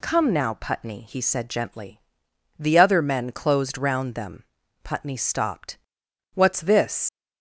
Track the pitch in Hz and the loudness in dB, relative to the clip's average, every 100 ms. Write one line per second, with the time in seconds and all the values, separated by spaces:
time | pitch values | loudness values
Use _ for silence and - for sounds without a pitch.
0 | - 330 302 165 123 110 - 139 113 101 | 0 2 2 2 -2 -4 -6 -6 -6 -10
1 | 113 131 117 131 117 120 120 - 98 - | -10 -6 -2 -2 -2 -4 -6 -8 -14 -18
2 | _ _ _ _ _ - 151 165 190 185 | _ _ _ _ _ -4 4 6 8 6
3 | 143 135 123 - 151 143 135 127 139 131 | 2 -2 -4 -4 0 2 0 -4 -2 -2
4 | 131 117 101 85 _ _ _ _ - 156 | -4 -6 -10 -12 _ _ _ _ -8 -8
5 | 143 131 - - 107 87 - - _ _ | -6 -6 -6 -2 -4 -6 -16 -20 _ _
6 | _ _ _ - 185 - 160 208 117 - | _ _ _ 2 2 2 2 2 2 -4
7 | - _ _ _ | -8 _ _ _